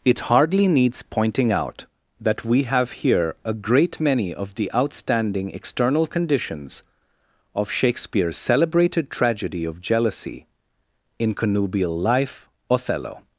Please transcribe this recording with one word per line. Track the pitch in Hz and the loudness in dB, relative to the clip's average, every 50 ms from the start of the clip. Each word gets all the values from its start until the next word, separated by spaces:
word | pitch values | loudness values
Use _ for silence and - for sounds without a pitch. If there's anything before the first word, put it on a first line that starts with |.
| _ | _
It | 127 120 - - - | 2 2 2 0 2
hardly | 117 127 151 160 180 196 202 | 4 4 4 4 2 2 4
needs | 190 170 135 127 123 123 - - | 4 4 4 2 2 0 -4 -8
pointing | _ - 110 110 113 110 - 127 113 | _ -2 0 0 0 0 0 2 2
out | 101 85 76 64 - - - _ _ _ _ _ _ _ | 2 0 -2 -4 -8 -14 -20 _ _ _ _ _ _ _
that | 110 110 107 - - | -2 -2 -2 0 0
we | 113 120 135 135 | 2 2 2 2
have | 117 135 127 127 123 - - - | 2 0 0 0 -2 -6 -2 0
here | 135 110 90 85 80 78 _ _ | 2 2 4 2 0 -4 _ _
a | 113 110 | -6 -6
great | 110 98 107 120 135 165 175 - - | -4 0 2 4 4 4 2 -2 -2
many | 156 147 135 127 101 87 76 | 0 0 0 0 -2 -4 -4
of | 76 98 101 101 | -6 -8 -8 -4
the | - 107 - - | -4 -4 0 0
outstanding | 117 135 143 - - - - 123 113 110 107 98 98 95 95 | 0 0 0 -4 -6 -2 0 0 0 0 0 -2 -2 -4 -4
external | 85 95 - - - - 123 127 139 156 160 | -8 -8 -8 -8 -2 0 0 2 2 0 -2
conditions | 156 - 175 175 156 147 123 - - - 76 71 67 - - _ _ _ _ _ _ _ _ _ _ _ _ _ _ _ | -2 -2 -4 0 0 0 -2 0 -6 -8 -10 -8 -12 -12 -14 _ _ _ _ _ _ _ _ _ _ _ _ _ _ _
of | 101 104 - | -4 -4 -2
Shakespeare's | - - - 123 120 - - - - 107 87 85 80 | -2 0 0 0 0 -2 -8 -2 0 0 0 0 -2
celebrated | - - - 123 135 165 160 160 170 175 175 - 170 147 - | -2 0 2 4 4 2 2 2 2 2 2 0 -2 -4 -4
tragedy | - - 123 120 113 101 104 85 92 87 82 | -2 0 0 0 0 -2 -4 -4 -4 -4 -4
of | 82 80 87 | -4 -6 -8
jealousy | 90 - 113 113 117 110 - - - - 60 62 - _ _ _ _ _ _ _ _ _ _ _ _ _ _ | -2 0 2 2 2 0 0 -2 -6 -6 -10 -10 -16 _ _ _ _ _ _ _ _ _ _ _ _ _ _
in | _ 113 110 104 | _ -2 0 0
connubial | - - 107 101 104 101 95 95 98 92 85 82 | 0 0 0 2 0 0 0 0 0 0 0 0
life:" | 85 90 110 123 131 139 131 - - - _ _ _ _ _ | 0 0 2 2 2 0 -2 -8 -18 -20 _ _ _ _ _
Othello." | 127 127 - - 87 73 64 53 50 - _ _ _ | 0 0 0 -2 -4 -4 -4 -8 -12 -14 _ _ _